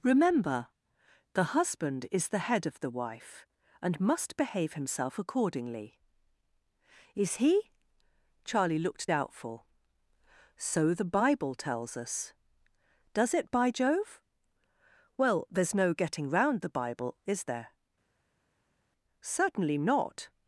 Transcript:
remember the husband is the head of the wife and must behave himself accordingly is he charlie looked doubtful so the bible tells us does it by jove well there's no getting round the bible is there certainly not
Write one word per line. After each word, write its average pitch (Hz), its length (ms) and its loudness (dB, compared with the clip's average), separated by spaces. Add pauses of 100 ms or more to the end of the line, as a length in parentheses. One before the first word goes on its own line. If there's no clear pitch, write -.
remember 254 640 4 (640)
the 185 200 2
husband 151 580 0
is 185 180 0
the 196 220 -2
head 214 140 0
of 156 160 -6
the 139 80 -4
wife 120 560 -8 (360)
and 175 200 -2
must 262 340 0
behave 196 380 -2
himself 135 440 -4
accordingly 123 800 -4 (1200)
is 202 200 0
he 339 360 2 (720)
charlie 170 360 2
looked - 260 -4
doubtful 127 600 -2 (920)
so 165 380 2
the 190 100 -2
bible 196 500 2
tells 120 420 -4
us - 360 -8 (800)
does 233 220 2
it - 160 -2
by 247 200 4
jove 294 520 0 (920)
well 247 340 2
there's 175 240 0
no 185 180 4
getting 151 380 -2
round 220 300 2
the 139 120 -8
bible 123 540 -4
is 196 180 -4
there 117 280 -8 (1500)
certainly 175 580 0
not 220 520 0 (180)